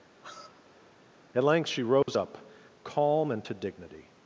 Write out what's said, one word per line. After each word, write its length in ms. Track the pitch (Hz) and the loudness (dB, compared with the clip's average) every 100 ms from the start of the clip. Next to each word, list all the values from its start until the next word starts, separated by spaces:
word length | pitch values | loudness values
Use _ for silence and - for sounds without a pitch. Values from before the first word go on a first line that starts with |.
| _ - - - - - - - - - - - - | _ -20 -20 -20 -20 -20 -20 -20 -20 -20 -20 -20 -4
At 100 | 123 | 2
length 240 | 139 165 151 | 4 2 2
she 140 | - | -2
rose 340 | 117 135 143 | 4 4 4
up, 360 | 104 92 - - - - - | 0 -4 -10 -20 -20 -20 -18
calm 460 | - - 147 156 151 | -6 0 2 2 0
and 160 | 110 | -4
to 120 | - | -6
dignity. 580 | 101 98 92 85 78 - - | -8 -8 -8 -18 -20 -20 -20